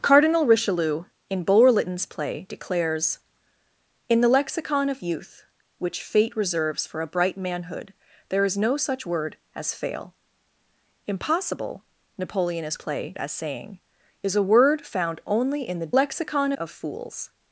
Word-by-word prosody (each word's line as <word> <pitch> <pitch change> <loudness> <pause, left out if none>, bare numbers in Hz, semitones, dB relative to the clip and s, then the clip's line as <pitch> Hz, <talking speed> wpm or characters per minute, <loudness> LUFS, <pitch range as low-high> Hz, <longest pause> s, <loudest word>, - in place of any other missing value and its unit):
Cardinal 310 +2 +7
Richelieu 175 -8 +3 0.2
in 190 -2 -2
Bulwer 220 +8 +8
Lytton's 180 -5 0
play 155 +2 -6
declares: 165 -3 -1 0.9
"In 230 0 +5
the 240 - +6
lexicon 280 +1 +2
of 275 -1 -5
youth, 170 -2 -6 0.3
which 175 -1 -4
fate 215 +2 +2
reserves 165 -7 0
For 160 - -6
a 160 - -4
bright 180 +4 0
manhood, 180 +1 -6 0.4
there 195 +1 +2
is 200 0 +1
no 225 +7 +2
such 265 -4 -2
word 165 -3 -3 0.2
As - - -3
'fail.'" - - -7 0.9
"Impossible," 310 - -2 0.3
Napoleon 175 -3 -2
is 155 - -3
play - - -6
as - - -4
saying, - - -7 0.4
"is 195 -1 0
a 205 - +4
word 255 +9 +6
found 170 -4 -2
only 255 +5 0
in 180 -1 -4
the 165 +5 -7
lexicon 280 +1 +2
of - - -6
fools." 475 +2 -8
200 Hz, 145 wpm, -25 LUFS, 175-270 Hz, 0.9 s, Bulwer